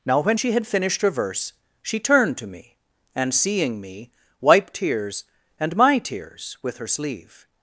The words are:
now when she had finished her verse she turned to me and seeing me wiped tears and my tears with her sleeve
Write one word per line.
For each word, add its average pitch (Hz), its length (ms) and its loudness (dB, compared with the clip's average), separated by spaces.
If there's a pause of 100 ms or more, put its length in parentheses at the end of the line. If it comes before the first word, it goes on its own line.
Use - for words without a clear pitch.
now 135 140 4
when 202 180 2
she 233 180 0
had 220 140 0
finished 190 340 0
her 202 100 4
verse 107 420 -4 (280)
she - 180 -4
turned 233 380 2
to 104 100 -12
me 92 300 -16 (380)
and 131 180 0
seeing 156 480 0
me 98 300 -14 (300)
wiped 175 340 4
tears 110 540 -4 (360)
and 160 160 -4
my 262 220 4
tears - 640 -10
with 127 160 -6
her 113 100 -8
sleeve 123 600 -8 (160)